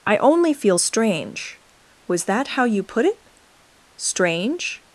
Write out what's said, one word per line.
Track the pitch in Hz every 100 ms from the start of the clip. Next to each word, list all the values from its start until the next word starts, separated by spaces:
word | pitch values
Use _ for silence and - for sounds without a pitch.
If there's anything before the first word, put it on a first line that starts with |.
I | - 214
only | 262 330 339
feel | 285 208 175
strange... | - 220 226 165 107 - - - _ _ _ _ -
was | 175 -
that | 208 277
how | -
you | 247 202
put | 196 226 320
it: | 453 _ _ _ _ _ _ _ -
strange? | - - 175 165 214 349 - - _